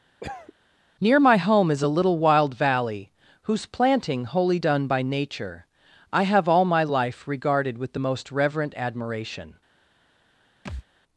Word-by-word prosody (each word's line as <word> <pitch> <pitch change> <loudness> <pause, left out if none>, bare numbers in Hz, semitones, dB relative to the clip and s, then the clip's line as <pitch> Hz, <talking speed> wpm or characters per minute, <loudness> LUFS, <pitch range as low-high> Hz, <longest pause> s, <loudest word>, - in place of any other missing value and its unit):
Near 245 +9 +5
my 255 -4 +7
home 200 -2 +3
is 145 -2 -1
a 145 0 0
little 180 0 +1
wild 150 -4 +3
valley, 115 -7 -2 0.3
whose 215 -1 -4
planting, 240 - 0
wholly 180 +6 0
done 145 -5 -1
by 135 -1 -1
Nature, 130 -10 -6 0.5
I 185 - +2
have 195 -2 +2
all 175 +3 +5
my 165 -2 +2
life 130 -4 -3
regarded 140 -3 -2
with 130 0 -9
the - - -6
most 130 -1 -5
reverent 145 +2 -2
admiration. 115 -8 -8
145 Hz, 135 wpm, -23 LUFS, 125-180 Hz, 0.5 s, my